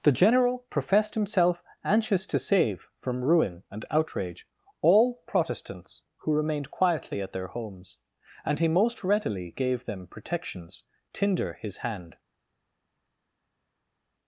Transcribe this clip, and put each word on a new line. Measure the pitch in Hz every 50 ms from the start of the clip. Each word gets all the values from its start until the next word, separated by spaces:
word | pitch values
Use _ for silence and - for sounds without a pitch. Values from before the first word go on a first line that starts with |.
| -
The | 151
general | 127 - 175 220 240 254 247 247 247 247 _ _
professed | - 143 - - 190 208 214 - -
himself | 214 214 202 - 185 175 180 170 - _ - - _ -
anxious | 151 190 226 214 - 208 170 -
to | - - 135
save | - - 196 190 147 113 95 87 - _ _
from | _ - 131 123 127 123
ruin | 139 170 170 123 95 87 87 - _
and | 101 107 110 -
outrage | - 156 160 - - 110 95 90 87 - - _ _ _ _ - _ _
all | - 160 190 214 240 254 240 _ _
Protestants | - - 185 160 - 120 - - - 98 92 - - - - _ _ _ _
who | - 160 151
remained | 151 151 156 151 147 139 -
quietly | - - 185 180 170 143 - - - 101
at | 98 95 -
their | 95 92
homes; | - - 123 113 104 98 92 90 - - _ _ _ _ _ _ _ - - -
and | - 147
he | - 170
most | 160 160 180 214 240 - - -
readily | 180 202 214 - 131 104 95 90 85
gave | - - 131 127 127 120 -
them | - 104 92 90
protections | - - 113 - - 175 170 - - - 90 85 85 - - _ _ _ _ _ _ -
tinder | - 202 202 190 139 104 87 80 -
his | - 104 -
hand. | - - 120 107 95 87 82 - _ _ _ _ _ _ _ _ _ _ _ _ _ _ _ _ _ _ _ _ _ _ _ _ _ _ _ _ _ _ _ _ _ _ _ _ _ _ _ _ _ _